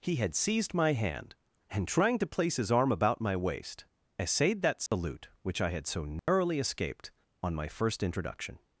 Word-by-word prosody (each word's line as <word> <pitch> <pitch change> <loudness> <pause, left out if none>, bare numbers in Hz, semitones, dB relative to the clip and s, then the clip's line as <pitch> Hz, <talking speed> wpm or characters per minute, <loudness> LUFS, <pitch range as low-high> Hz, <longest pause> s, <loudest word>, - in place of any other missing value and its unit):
He 175 - -1
had 105 - -1
seized 210 - +2
my 160 -3 +4
hand, 100 - -3 0.3
and 95 -3 -2
trying 220 +8 +4
to 200 - 0
place 170 -3 0
his 120 -3 -1
arm 125 +3 +5
about 105 0 +2
my 100 -4 0
waist, 90 0 -4 0.3
essayed - - +3
that - - +2
salute 85 -6 -3
which - - -3
I - - +2
had - - -5
so - - -3
narrowly 165 - +1
escaped 135 - -3 0.3
on 90 -2 -1
my 75 -1 -4
first 110 +7 -1
introduction. 90 -4 -5
115 Hz, 185 wpm, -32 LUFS, -, 0.3 s, arm